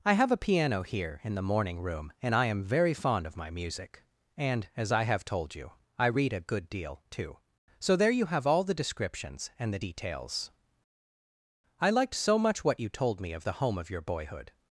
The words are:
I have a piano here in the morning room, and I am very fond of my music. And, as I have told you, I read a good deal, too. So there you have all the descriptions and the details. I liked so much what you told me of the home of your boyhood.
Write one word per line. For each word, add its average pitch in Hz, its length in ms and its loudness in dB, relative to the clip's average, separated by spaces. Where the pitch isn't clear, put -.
I 208 100 4
have 247 180 6
a 247 60 4
piano 151 440 4
here 85 420 -4
in 107 120 -2
the 95 80 0
morning 95 360 0
room, 80 320 -4
and 120 100 0
I 120 140 2
am 101 160 0
very 147 320 2
fond 104 320 0
of 80 100 -10
my 80 140 -10
music. 87 500 -8
And, 127 400 -2
as 110 160 -2
I 113 120 4
have 110 200 2
told 82 300 -4
you, 64 200 -10
I 120 80 4
read 127 260 2
a 92 80 -4
good 87 300 -6
deal, 78 400 -8
too. - 260 -8
So - 160 4
there 208 140 4
you 247 160 2
have 156 220 0
all 165 160 6
the 190 100 0
descriptions - 840 -4
and 113 120 0
the 98 140 -4
details. 85 720 -6
I 185 100 2
liked 254 240 2
so 214 240 4
much 220 260 2
what - 160 2
you 107 100 -2
told 113 300 0
me 87 140 -4
of 82 120 -8
the 101 200 -2
home 107 140 2
of 82 120 -6
your 87 120 -4
boyhood. 78 500 -6